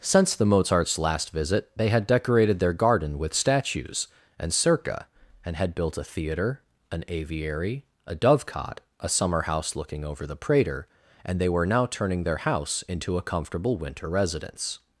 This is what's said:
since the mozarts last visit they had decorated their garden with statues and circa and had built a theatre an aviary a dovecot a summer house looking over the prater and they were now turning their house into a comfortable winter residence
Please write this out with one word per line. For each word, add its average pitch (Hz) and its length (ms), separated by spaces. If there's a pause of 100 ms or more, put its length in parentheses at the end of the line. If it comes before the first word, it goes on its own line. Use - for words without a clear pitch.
since 190 320
the 107 120
mozarts 92 500
last 80 320
visit 80 460
they 110 140
had 104 180
decorated 117 500
their 90 160
garden 80 460
with 78 160
statues - 720 (320)
and 85 120
circa - 540 (400)
and 87 100
had 85 200
built 82 200
a - 80
theatre 85 600 (280)
an 82 160
aviary 80 760 (220)
a 98 80
dovecot - 640 (200)
a 85 100
summer 85 340
house 78 320
looking 76 280
over 73 220
the 73 100
prater 80 520 (360)
and 90 160
they 90 100
were 87 180
now 120 180
turning 92 380
their 82 140
house 90 520
into 90 260
a 87 120
comfortable 90 500
winter 78 320
residence 85 680 (220)